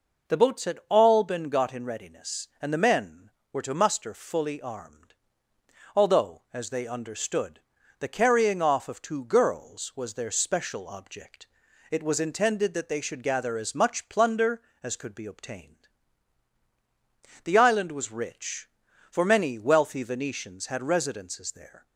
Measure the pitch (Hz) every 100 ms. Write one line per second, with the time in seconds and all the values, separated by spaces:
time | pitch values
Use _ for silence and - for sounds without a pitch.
0 | _ _ _ 156 254 - 180 165 _ 208
1 | 226 220 196 175 156 135 123 127 123 110
2 | 92 82 - - - _ 147 151 226 170
3 | 95 80 90 _ _ 139 135 147 202 -
4 | 113 98 - 170 151 147 131 104 82 76
5 | _ _ _ _ _ _ _ _ - -
6 | 202 180 98 80 _ 127 113 127 120 120
7 | 110 107 - 165 95 - _ _ _ _
8 | 139 - 247 233 220 185 156 135 - 120
9 | - 147 120 220 196 80 - - - -
10 | 120 - 113 - - 180 - 110 90 98
11 | - 101 - - - _ _ _ _ 160
12 | 156 151 160 - 214 208 202 170 160 151
13 | - 139 135 131 123 113 110 143 233 -
14 | _ - 226 220 226 233 _ _ 123 -
15 | 120 101 107 - - 101 - _ _ _
16 | _ _ _ _ _ _ _ _ _ _
17 | _ _ _ - - 202 247 220 180 143
18 | 117 113 110 - - - - _ _ _
19 | _ - 180 220 156 117 110 156 143 135
20 | 120 127 143 - 104 92 - 131 131 175
21 | 143 110 92 - 92 - 80 - _